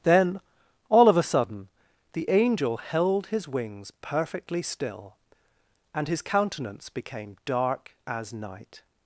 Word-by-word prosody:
Then, 180 +2 +5 0.5
all 230 +2 +10
of 210 - +8
a 170 - +5
sudden, 105 -9 -1 0.4
the 165 - -5
angel 210 - +3
held 190 - 0
his 220 -6 -3
wings 105 -7 -7
perfectly 170 +3 -3
still, - - -7 0.8
and 150 -1 -3
his 165 -1 -2
countenance 170 - -2
became 105 -6 -10
dark 130 -1 -2
as 115 -1 -7
night. 105 -4 -13
150 Hz, 125 wpm, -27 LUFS, 115-185 Hz, 0.8 s, all